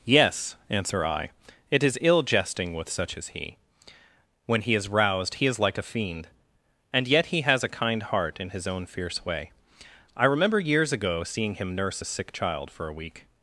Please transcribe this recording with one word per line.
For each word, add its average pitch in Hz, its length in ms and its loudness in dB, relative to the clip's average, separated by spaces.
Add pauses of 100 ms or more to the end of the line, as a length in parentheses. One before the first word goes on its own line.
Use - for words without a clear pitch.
"Yes," - 500 6 (140)
answer 98 360 0
I, 78 240 -2 (400)
"it 139 140 4
is 135 180 2
ill 165 220 4
jesting 92 500 0
with 82 160 -6
such - 280 -6
as - 120 -12
he. - 280 -12 (880)
When 113 160 2
he 117 140 2
is 104 140 -2
roused 101 460 2
he 139 100 0
is 127 140 0
like 98 180 2
a 104 60 -4
fiend, 87 440 -6 (680)
and 131 140 2
yet 151 200 4
he 170 140 -2
has 131 220 2
a 113 60 -2
kind 113 340 -2
heart 87 360 -2
in 92 100 -8
his 92 180 -6
own 92 180 -4
fierce - 400 -8
way. 78 260 -6 (640)
I 120 100 4
remember 175 340 4
years 151 320 2
ago 95 320 0
seeing 107 320 -4
him 92 180 -4
nurse 95 300 -4
a - 40 -6
sick - 280 -8
child 76 380 -4
for - 160 -10
a 78 60 -8
week. 80 340 -12 (160)